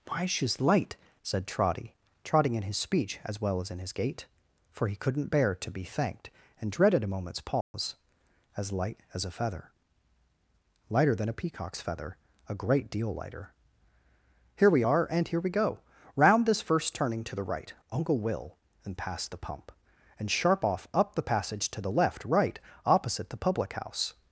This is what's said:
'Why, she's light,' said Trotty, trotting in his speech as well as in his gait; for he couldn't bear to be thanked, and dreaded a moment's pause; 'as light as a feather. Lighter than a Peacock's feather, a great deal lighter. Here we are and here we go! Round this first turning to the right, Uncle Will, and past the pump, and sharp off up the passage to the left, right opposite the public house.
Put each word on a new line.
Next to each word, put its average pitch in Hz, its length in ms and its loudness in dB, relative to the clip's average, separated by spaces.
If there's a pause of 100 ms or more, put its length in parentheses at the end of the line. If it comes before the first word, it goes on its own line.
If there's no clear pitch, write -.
'Why, 175 180 -2
she's - 340 -2
light,' 160 380 2 (240)
said 95 240 -4
Trotty, - 500 -2 (280)
trotting 147 320 2
in 107 80 -2
his 101 140 -4
speech - 480 -2
as 101 140 -6
well 98 220 0
as 90 80 -8
in 101 100 -8
his 92 140 -10
gait; 123 340 -4 (440)
for - 160 -2
he 98 80 -4
couldn't 135 320 -2
bear 120 280 2
to - 160 -10
be 95 120 -8
thanked, - 460 -6 (320)
and 107 100 -4
dreaded 175 320 4
a 104 40 -4
moment's 95 340 -6
pause; - 540 -6 (600)
'as 101 160 -6
light 98 300 -4 (120)
as 98 120 -6
a 90 60 -6
feather. 107 400 -6 (1160)
Lighter 127 260 4
than 104 140 -2
a 110 40 -4
Peacock's - 480 -8
feather, 78 360 -6 (300)
a 107 80 -4
great 113 340 0
deal 107 240 -4
lighter. 85 400 -10 (1040)
Here 202 140 8
we 147 140 6
are 135 300 4
and 170 160 2
here 170 120 0
we 185 100 0
go! 175 300 0 (360)
Round 202 300 8
this 220 160 2
first - 340 0
turning 113 300 -2
to - 100 -8
the 101 80 -2
right, 90 300 -6 (180)
Uncle 156 280 0
Will, 85 380 -4 (280)
and 95 120 -8
past - 340 -8
the 90 60 -10
pump, - 340 -10 (460)
and 104 140 -4
sharp 185 340 4
off 101 280 0
up - 220 2
the - 60 0
passage 104 480 -2
to - 120 -8
the 95 100 -4
left, 135 340 0
right 143 340 2 (260)
opposite - 440 2
the - 80 -10
public 110 360 0
house. - 400 -6 (180)